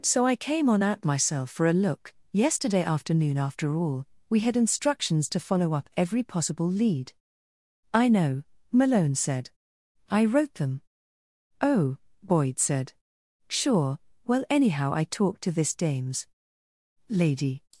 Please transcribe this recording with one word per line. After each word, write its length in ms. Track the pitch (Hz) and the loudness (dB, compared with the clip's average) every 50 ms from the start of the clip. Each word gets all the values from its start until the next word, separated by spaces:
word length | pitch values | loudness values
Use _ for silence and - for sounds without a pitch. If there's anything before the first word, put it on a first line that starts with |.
| - | -2
So 220 | - - 254 247 | 0 0 2 2
I 100 | 254 254 | 2 0
came 320 | - - 269 302 330 302 | -2 -2 -4 -2 0 2
on 140 | 254 214 202 | 2 4 4
out 240 | 196 202 208 - - | 2 0 -2 0 -2
myself 460 | 151 143 139 - - 156 135 131 127 | -2 0 0 0 -2 -2 -4 -6 -6
for 160 | - - 165 | -2 0 2
a 60 | 165 165 | 2 4
look, 400 | 185 202 185 139 _ _ - _ - _ _ | 2 2 0 -2 _ _ -20 _ -20 _ _
yesterday 520 | - 196 226 311 - - - 233 196 185 165 | 0 0 0 2 0 0 -2 0 0 0 0
afternoon 540 | 170 160 151 - - 165 165 156 147 139 | 0 -2 -2 0 0 0 2 2 0 0
after 380 | 139 139 139 - - 156 147 147 | -2 -2 -4 -4 -4 -4 -2 -2
all, 320 | 165 175 156 135 131 139 _ - - _ _ | -2 -2 -2 -4 -6 -8 _ -18 -20 _ _
we 100 | 220 220 | 0 0
had 180 | 214 247 226 | 0 2 2
instructions 720 | 247 233 214 - - - 294 285 - - - 165 156 147 - | 2 2 0 0 0 -2 -2 -2 -2 -2 0 0 0 0 0
to 100 | - 180 | -4 -6
follow 340 | - - 196 180 180 160 156 | -2 0 0 0 2 0 0
up 160 | 143 - - _ | -2 -4 -6 _
every 280 | - 180 175 208 247 233 | -2 -2 0 -2 -4 -4
possible 440 | - - 175 151 - 160 - 170 | -4 -4 -4 -4 -4 -4 -2 -2
lead." 460 | 175 185 196 240 226 170 131 131 - _ _ _ _ _ _ _ _ _ _ _ _ _ _ _ _ - | -2 0 0 0 0 0 -2 -4 -10 _ _ _ _ _ _ _ _ _ _ _ _ _ _ _ _ 0
"I 140 | 226 247 | 2 4
know," 360 | 254 220 196 165 139 131 135 147 _ - - _ _ | 4 4 4 4 2 0 -4 -8 _ -20 -20 _ _
Malone 440 | - 247 269 262 262 208 165 143 135 | 2 2 4 4 2 2 2 2 0
said. 360 | - - - 135 127 127 - _ _ _ _ _ _ _ _ _ _ _ _ | -2 -2 -2 -4 -4 -6 -10 _ _ _ _ _ _ _ _ _ _ _ _
"I 160 | 196 214 226 | 0 2 2
wrote 300 | 214 226 294 302 294 _ | 4 2 2 0 0 _
them." 260 | - 151 131 135 139 _ _ _ _ _ _ _ _ _ _ _ _ _ _ _ _ | -4 -4 -4 -4 -6 _ _ _ _ _ _ _ _ _ _ _ _ _ _ _ _
"Oh," 360 | - 285 285 214 147 131 135 - _ - - _ - | 0 0 2 2 2 0 -2 -6 _ -20 -20 _ -4
Boyd 340 | - 185 160 143 131 127 | 0 0 2 2 0 -2
said. 360 | - - - 143 135 131 - _ _ _ _ _ _ _ _ _ _ _ | -2 -2 -2 -2 -2 -4 -8 _ _ _ _ _ _ _ _ _ _ _
"Sure. 520 | _ - - - 302 240 175 143 135 139 - _ - - _ _ | _ -6 -4 0 2 2 2 2 0 -2 -6 _ -20 -20 _ _
Well, 180 | 226 240 262 - _ | -2 -2 -2 0 _
anyhow, 440 | 294 294 277 220 151 139 139 139 - | 2 4 4 2 2 0 -2 -2 0
I 100 | 156 160 | -2 -2
talked 380 | - - - 208 180 - _ - | -4 -2 0 0 0 0 _ -6
to 80 | 190 | -2
this 240 | 156 165 156 - - | 0 0 -2 -2 -2
dames. 520 | - 175 156 139 131 127 131 131 - - _ _ _ _ _ _ _ _ _ _ _ _ _ _ _ _ _ | -2 -2 -2 -2 -2 -4 -4 -6 -8 -10 _ _ _ _ _ _ _ _ _ _ _ _ _ _ _ _ _
Lady." 540 | 220 175 175 156 139 131 143 135 131 139 _ _ _ _ | 0 2 2 2 2 0 -2 -4 -4 -6 _ _ _ _